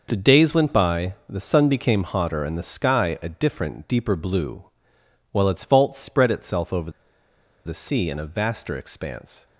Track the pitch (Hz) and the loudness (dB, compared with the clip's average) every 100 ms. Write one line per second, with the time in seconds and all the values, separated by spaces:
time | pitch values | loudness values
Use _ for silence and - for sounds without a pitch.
0 | - 104 101 143 160 160 151 110 90 85 | -4 2 6 6 6 2 2 2 2 0
1 | 90 - - 98 - 156 147 135 - 104 | -4 -8 -10 -8 2 4 4 2 2 0
2 | 90 101 85 78 73 82 - - 127 131 | 0 -2 -2 -2 -4 -4 -6 -2 0 2
3 | 90 80 85 78 151 - 80 58 - 123 | 0 -2 -8 -2 -4 -2 -6 -6 -4 -2
4 | 110 87 90 92 69 55 - _ _ _ | 0 -2 0 -2 -2 -8 -18 _ _ _
5 | _ _ _ 104 98 90 - 135 139 - | _ _ _ 0 0 0 4 4 4 -2
6 | - - 127 98 - 92 82 90 82 - | -2 2 2 2 -2 -4 -2 -4 -6 -14
7 | _ _ _ _ _ _ 82 80 - 135 | _ _ _ _ _ _ -10 -8 -4 -2
8 | 87 73 76 92 110 113 - 69 - - | -2 -4 -6 -4 -4 -4 -8 -8 -10 -10
9 | 78 60 - - _ | -8 -10 -14 -20 _